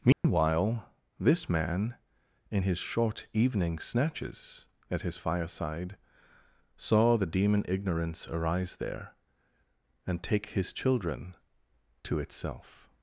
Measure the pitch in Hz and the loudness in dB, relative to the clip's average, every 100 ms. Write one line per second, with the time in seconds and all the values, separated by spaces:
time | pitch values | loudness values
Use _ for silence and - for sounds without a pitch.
0 | - - 147 85 78 80 101 117 - _ | 4 4 4 4 4 2 0 -2 -8 _
1 | _ _ 95 175 - 82 80 87 113 - | _ _ 2 2 0 0 0 -2 -4 -6
2 | _ _ _ _ _ 101 95 85 - - | _ _ _ _ _ -2 0 -2 -2 -2
3 | 117 - - 107 123 110 85 82 - 117 | -2 -2 -4 0 2 2 0 -2 -2 0
4 | 156 - 58 - - - - _ _ 87 | -2 -4 -10 -10 -12 -14 -18 _ _ -4
5 | 90 - 82 87 82 - 78 78 90 101 | -4 -4 -4 -2 -4 -4 -6 -4 -8 -10
6 | _ _ _ - _ _ _ _ - 110 | _ _ _ -20 _ _ _ _ 2 6
7 | 117 117 90 92 101 104 - 95 98 82 | 6 4 4 4 4 4 2 -2 0 0
8 | 82 78 - 80 82 90 92 - 55 - | -2 -4 -6 -2 0 0 -2 -4 -6 -6
9 | - _ _ _ _ _ _ _ _ _ | -10 _ _ _ _ _ _ _ _ _
10 | - 90 - 107 - 104 90 - 131 127 | -4 -4 0 -2 0 -4 -2 -2 0 0
11 | 87 64 90 - _ _ _ _ _ _ | -2 -6 -8 -16 _ _ _ _ _ _
12 | - 78 71 - 80 60 - - - _ | -4 -4 -4 -6 -6 -8 -16 -20 -20 _